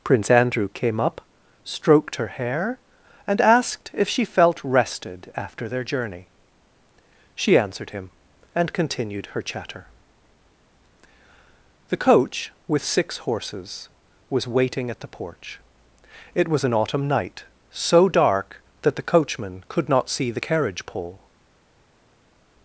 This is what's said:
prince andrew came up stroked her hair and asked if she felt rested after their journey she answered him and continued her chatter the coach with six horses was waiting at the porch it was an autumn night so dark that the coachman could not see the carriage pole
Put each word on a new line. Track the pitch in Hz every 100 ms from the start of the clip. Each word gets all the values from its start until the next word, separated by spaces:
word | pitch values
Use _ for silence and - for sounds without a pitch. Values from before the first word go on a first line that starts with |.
prince | - 123 98
andrew | 120 123 120 101
came | - 120 110
up | 127 - _ _ _ _
stroked | - - - 151 -
her | - 110
hair | - 120 143 208 254 _ _ _ - -
and | 202
asked | 214 240 - - -
if | - 202
she | -
felt | 233 - 170 160
rested | 135 127 117 - 101 92 -
after | - 101 - 113
their | 127
journey | 120 135 113 90 90 _ _ _ _ _ _ _ _ _ _
she | - - 156
answered | 101 - 107
him | 104 95 _ _ _ _
and | 170 170
continued | - 156 - 110 101 -
her | 120
chatter | - 107 90 - - _ _ _ _ _ _ _ _ _ _ _ _ _ _ _ _ _ _ _ _
the | 170
coach | - 190 131 - - _ -
with | 147
six | - - 170 -
horses | - 107 - 101 92 - - _ _ _ _
was | 131 123
waiting | 123 131 - 123
at | 113
the | -
porch | - 90 - - - _ _ _ _ _ - -
it | 170 165
was | 151
an | 131
autumn | 113 107 143 139
night | 135 92 - - _ _
so | - - 170 190
dark | 180 139 98 - - _ _
that | 147
the | -
coachman | - 175 143 - 101 92 -
could | - 143
not | 131 -
see | - 127
the | 113
carriage | - 160 123 90
pole | - 104 87 98 _ _ _ _ _ _ _ _ _ _ _ _ _ _